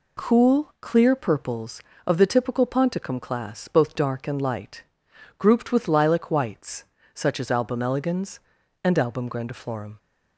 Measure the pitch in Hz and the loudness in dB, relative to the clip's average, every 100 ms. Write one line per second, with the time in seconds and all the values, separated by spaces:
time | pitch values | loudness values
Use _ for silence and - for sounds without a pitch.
0 | _ - - 233 247 277 302 _ - 233 | _ -14 2 4 6 4 0 _ 2 4
1 | 240 262 - 147 - 117 110 - _ _ | 4 2 0 -2 -2 -8 -8 -14 _ _
2 | - 170 196 254 247 262 247 254 262 - | -2 2 4 4 0 -2 0 2 0 -2
3 | - 127 - 123 104 107 - 165 151 - | -6 -8 -6 -8 -8 -12 0 2 2 0
4 | 139 131 - 143 139 113 104 - _ _ | -2 -2 -6 -4 -4 -4 -10 -20 _ _
5 | _ - - _ 196 233 - 240 - 151 | _ -20 -20 _ 4 4 2 -2 2 2
6 | 151 170 - 156 120 - - - _ _ | 2 0 0 -2 -2 -8 -18 -18 _ _
7 | _ - 147 - 123 120 117 120 123 139 | _ -4 -4 -2 -2 -2 -2 -4 -2 -2
8 | 165 180 196 - _ _ _ _ 180 170 | -2 -4 -6 -12 _ _ _ _ 0 0
9 | 120 123 123 120 117 - - 113 104 107 | 0 -4 -8 -8 -8 -10 -10 -10 -10 -16
10 | _ _ _ | _ _ _